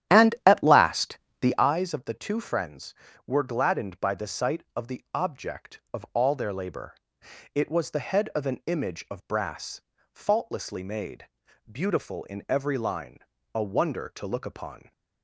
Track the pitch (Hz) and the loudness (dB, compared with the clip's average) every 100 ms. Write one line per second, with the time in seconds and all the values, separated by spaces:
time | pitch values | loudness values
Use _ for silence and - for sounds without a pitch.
0 | _ 202 226 - - 208 151 135 82 - | _ 8 8 8 6 8 8 8 8 0
1 | - - _ _ 123 - 131 165 180 139 | -8 -10 _ _ 0 4 2 2 -2 -4
2 | - 110 - 220 - 107 82 69 - - | -6 -8 -4 -6 -2 -4 -4 -10 -18 -20
3 | - - - 135 131 120 147 170 104 90 | -20 -20 -2 -2 0 0 0 0 -4 -2
4 | 98 98 104 - 127 165 _ - 117 127 | -2 -2 -6 -2 -2 -2 _ -10 -8 -10
5 | _ 139 175 127 87 71 - - _ 110 | _ -4 -4 -4 -10 -10 -16 -20 _ -12
6 | - 117 131 143 110 95 92 80 - - | -6 0 0 0 -4 -4 -6 -8 -14 -18
7 | _ _ - - - 143 147 170 156 143 | _ _ -20 -20 -6 -4 0 -2 -2 -6
8 | - 196 208 151 135 123 - 170 104 85 | 0 -2 0 -2 -2 -4 -4 -2 -2 -6
9 | - 95 _ 107 92 78 - - _ _ | -12 -14 _ -2 -2 -6 -14 -16 _ _
10 | _ - - 220 - 110 - 98 95 107 | _ -8 0 0 0 -8 -6 -8 -6 -6
11 | 85 62 - _ _ _ - 110 196 175 | -6 -10 -20 _ _ _ -18 -6 -2 -2
12 | - 90 - 101 - 135 139 135 110 90 | -4 -10 -8 -10 -2 -2 0 -2 -2 -4
13 | 67 64 _ _ _ 113 104 104 170 101 | -8 -20 _ _ _ -6 -2 0 -2 -4
14 | 67 - 98 123 101 - 78 62 - _ | -8 -10 -6 -6 -8 -10 -14 -14 -20 _
15 | _ _ | _ _